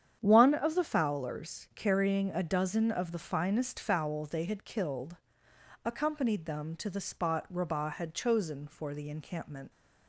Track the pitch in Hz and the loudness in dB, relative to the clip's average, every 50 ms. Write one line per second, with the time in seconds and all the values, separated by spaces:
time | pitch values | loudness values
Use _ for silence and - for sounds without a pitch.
0 | _ _ _ _ - 202 214 226 240 277 294 - - 311 311 359 330 - - 185 | _ _ _ _ 6 8 10 10 10 8 6 4 2 0 2 0 -2 2 2 2
1 | 160 147 147 143 127 120 107 - 156 - - - - _ _ - - 208 190 196 | 2 2 0 -2 -2 -4 -4 -6 -8 -10 -12 -12 -14 _ _ -2 0 2 2 4
2 | 196 196 196 196 196 196 - 175 185 156 190 180 190 180 185 220 220 226 - - | 4 2 2 2 0 0 0 -2 0 0 0 0 0 0 2 2 2 2 0 -2
3 | 220 170 165 170 - - - 160 175 190 208 233 254 - - - - - 196 170 | -2 -4 -6 -8 -6 -4 -2 0 0 2 0 0 0 -2 -6 -6 -2 0 0 0
4 | 156 151 151 151 151 147 - 160 170 170 214 202 _ - - 226 185 151 139 123 | 0 -2 -2 -4 -4 -4 -4 -4 -2 -2 -4 -6 _ -8 -4 -2 -2 -2 -2 -4
5 | 131 160 170 - _ _ _ _ _ _ - - - - - _ _ 233 240 - | -6 -8 -12 -16 _ _ _ _ _ _ -20 -20 -20 -20 -20 _ _ -6 -4 0
6 | 294 311 302 - 269 233 214 185 156 160 147 151 147 160 165 - - 208 170 202 | -2 -2 0 0 0 0 0 0 -2 -6 -6 -6 -6 -6 -8 -6 -6 -6 -4 -4
7 | - - - _ 175 165 165 156 - - 175 175 180 156 165 147 151 151 147 - | -6 -6 -4 _ 0 0 0 0 -2 -4 -4 -4 -2 0 0 -2 -2 -4 -4 -6
8 | 175 160 - - - - 233 226 180 160 147 139 147 143 - - 156 143 143 147 | -6 -6 -6 -4 0 2 2 2 2 -2 -6 -8 -8 -12 -10 -8 -6 -6 -6 -6
9 | 147 147 147 156 - - 180 170 - - 147 135 135 - _ _ _ _ _ _ | -6 -6 -8 -8 -8 -6 -8 -8 -6 -8 -10 -12 -12 -14 _ _ _ _ _ _
10 | _ | _